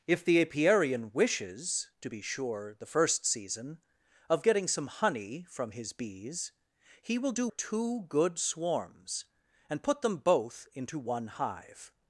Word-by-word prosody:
If 175 +1 +3
the 170 -1 +8
Apiarian 150 - +4
wishes, 180 - +1
to 130 - -7
be 115 -4 -9
sure 105 -3 -5
the - - -12
first 160 +1 +3
season, 115 - -1 0.5
of 165 0 +3
getting 205 -5 +5
some 160 -3 +1
honey 165 - -1
from 125 -5 -6
his 115 -2 -8
bees, 120 - -7 0.5
he 235 +1 -1
will 275 +1 0
do 245 +1 0
two 230 0 -3
good 170 +4 +2
swarms, 160 - -2 0.4
and 150 -1 -4
put 290 +1 0
them 230 -5 +1
both 120 -8 +2
into 135 +4 -7
one 120 -4 -4
hive. - - -7
155 Hz, 150 wpm, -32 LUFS, 120-185 Hz, 0.5 s, the